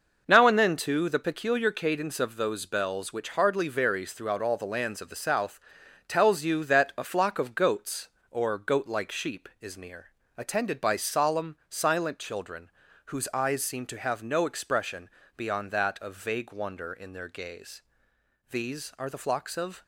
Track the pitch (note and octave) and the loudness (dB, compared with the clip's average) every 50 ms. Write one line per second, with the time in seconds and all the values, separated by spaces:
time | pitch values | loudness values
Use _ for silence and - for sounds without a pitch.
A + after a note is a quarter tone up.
0 | _ _ _ _ _ - F#3 A3+ A#3+ A#3+ G#3+ G#3+ A3 F#3+ E3 C#3+ - D3 C#3+ D3+ | _ _ _ _ _ 8 10 10 10 10 8 8 6 4 4 0 0 0 2 2
1 | E3+ E3+ D3 D3 - F3 D#3 - - A3 A#3+ A#3+ A3+ G#3+ G#3 - F3 D#3 D#3 D3 | 2 2 0 0 0 -2 -6 -2 -2 0 0 2 2 0 0 0 -2 -2 0 0
2 | D#3 D#3 - - C3 A2+ A2+ A2 A2+ G#2+ G#2+ G2+ F#2+ F#2+ - G2+ G2 F#2+ F#2+ G2 | -4 -6 -2 -2 -2 -2 0 -2 -2 -2 -2 -4 -6 -2 0 0 0 0 -2 -4
3 | F#2+ - - A2+ - - - D#3+ F#3 G3+ G3 G3 F3 D3+ B2 C3+ C3 A#2 G2 F#2+ | -6 -6 -8 -8 -8 -4 0 2 2 4 4 0 -4 -2 0 2 2 2 2 0
4 | F#2+ - - - A2+ G#2+ G#2 G2+ A2 A#2 A#2 A2 G#2+ G2 G#2+ A#2+ A#2+ A2+ G#2+ - | -4 -8 -10 -6 -2 -2 -2 0 2 0 0 0 -2 -4 -2 -2 -2 -2 -4 -8
5 | F#2 E2 - - - D#3+ D3 A#2 G#2 G2+ - - _ - - - - - - - | -12 -12 -12 -6 -2 0 0 0 0 -4 -8 -18 _ -20 -20 -20 -20 -20 -20 -20
6 | _ - - F3 G3+ A3 G3+ D3+ D3 E3 D#3+ D#3 D#3+ C3+ C#3 C#3 C#3 - - - | _ -2 2 6 6 6 4 2 0 -2 -2 -2 2 4 6 6 6 4 -2 -8
7 | C3+ - - F3+ F#3 G3+ G3+ - C3+ B2 A#2 - F#3 D#3+ G#2+ - _ - - - | -8 -2 0 2 2 2 0 -2 -4 -4 0 2 2 2 2 0 _ -8 -10 -10
8 | - _ _ _ _ _ - A#2+ A#2 A2+ G#2+ G2+ G2+ - C#3 C#3 - - A2+ G#2+ | -10 _ _ _ _ _ -2 0 0 0 0 -2 0 2 2 2 2 0 -4 -4
9 | G2 - - - - D#3+ G#2+ F#2 _ - _ _ - G2+ F2+ F#2+ F#2 F2 F2+ E2+ | -4 -4 -8 -6 -6 -6 -8 -8 _ -20 _ _ -14 -14 -12 -12 -14 -14 -16 -18
10 | - - _ _ _ _ _ - A#2 - - G#3+ A#3+ G3+ D3+ C3 - A2 G#2+ G2+ | -20 -20 _ _ _ _ _ -12 -10 -2 -2 -2 -2 -2 -4 0 0 0 0 0
11 | - - - D3+ C#3+ D3+ D#3 D#3+ D#3+ E3 D3+ _ _ _ - - - D#3 D#3+ F3 | -2 -2 2 4 4 4 2 0 -4 -4 -12 _ _ _ -6 0 2 2 2 2
12 | E3+ D#3 D3 - - - A2+ G2+ F2+ - F2 E2 E2+ F2 _ _ _ _ - _ | 0 -2 -6 -8 -10 -6 -6 -6 -6 -6 -12 -14 -14 -18 _ _ _ _ -20 _
13 | _ - - C3+ B2 - - C3 C3 C3+ C#3 C3+ - - - B2+ B2+ - A#2+ G#2+ | _ -8 -6 -6 -4 -4 -2 0 0 0 0 0 -2 -4 -6 -6 -8 -8 -10 -6
14 | - C3 A#2 A2 A2 A2+ C#3+ E3 E3+ D3 - - - - C#3 A2+ G#2 - - F2+ | -4 -4 -4 -4 -4 -2 0 2 2 0 -2 -8 -2 0 0 0 0 -2 -10 -10
15 | F2+ - _ - - _ _ - A#2 G#2+ G#2 G2+ G2+ G2 G#2 G#2 G2 G2 F#2+ - | -14 -16 _ -20 -20 _ _ -8 -4 -2 -2 -2 -2 -2 0 2 2 2 0 -4
16 | - G2+ F#2+ F#2+ - A2 A2 B2 A#2+ - G2+ G#2 G#2 G2 F#2+ F2 E2+ E2+ F2 - | -12 -12 -12 -6 -4 -4 -4 -4 -4 -8 -8 -6 -6 -6 -6 -8 -10 -10 -10 -12
17 | G2 F#2+ F#2 F#2 F2+ F2 - - F2+ F2 E2+ F2 - - - - _ _ _ _ | -14 -12 -10 -10 -12 -10 -10 -10 -10 -10 -12 -14 -16 -18 -20 -20 _ _ _ _
18 | _ _ _ _ _ _ _ _ _ _ - B2 A#2 A#2+ C#3 D3+ - - - - | _ _ _ _ _ _ _ _ _ _ -6 -4 -4 -4 -8 -10 -12 -14 -10 -8
19 | C3 C3+ - C#3 - C#3 B2 - - - - E3+ F3 F#3 F#3 - _ | -8 -8 -8 -6 0 0 0 0 -2 -6 -6 -6 -6 -6 -8 -14 _